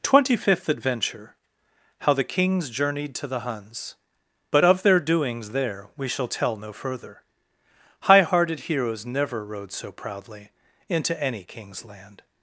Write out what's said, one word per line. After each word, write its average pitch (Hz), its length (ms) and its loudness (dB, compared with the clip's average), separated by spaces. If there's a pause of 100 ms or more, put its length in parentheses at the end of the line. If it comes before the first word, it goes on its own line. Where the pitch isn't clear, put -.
Twenty 269 320 6
Fifth - 320 0
Adventure 117 680 -4 (640)
How 147 140 2
the 131 100 2
Kings 185 460 -2
Journeyed 143 460 -4
to - 120 -8
the 123 140 -4
Huns 110 540 -10 (540)
But 151 160 6
of 180 200 6
their 190 180 6
doings 131 500 -2
there 107 460 -4
we 135 120 -4
shall 123 200 -4
tell 120 280 -2
no 107 160 -10
further. 113 500 -10 (800)
High 196 200 8
hearted 160 380 2
heroes 117 440 -2
never 123 400 -4
rode 101 280 -8
so - 180 -8
proudly 104 600 -12 (380)
into 165 340 -2
any 120 200 -2
king's 98 420 -14
land. 101 380 -18 (200)